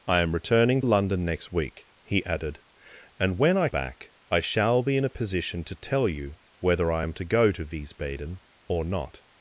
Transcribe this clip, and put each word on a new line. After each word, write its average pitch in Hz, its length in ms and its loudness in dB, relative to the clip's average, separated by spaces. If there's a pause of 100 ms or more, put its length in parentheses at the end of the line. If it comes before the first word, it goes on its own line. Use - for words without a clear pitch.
"I 90 140 4
am 85 120 2
returning 117 500 4
London 98 420 2
next 85 260 -4
week," 78 380 -4 (140)
he 98 220 0
added, 78 340 -4 (600)
"and 95 180 0
when 165 200 2
I 170 120 0
back 67 460 -6 (180)
I 87 100 2
shall 117 420 2
be 135 140 0
in 135 80 0
a 131 40 -2
position 95 560 -4
to - 100 -10
tell 135 320 -2
you 71 300 -6 (220)
whether 87 320 2
I 82 140 0
am 82 120 -4
to 92 100 -8
go 110 260 4
to 82 140 -6
Wiesbaden 73 720 -8 (280)
or 85 180 0
not." 85 380 -6 (180)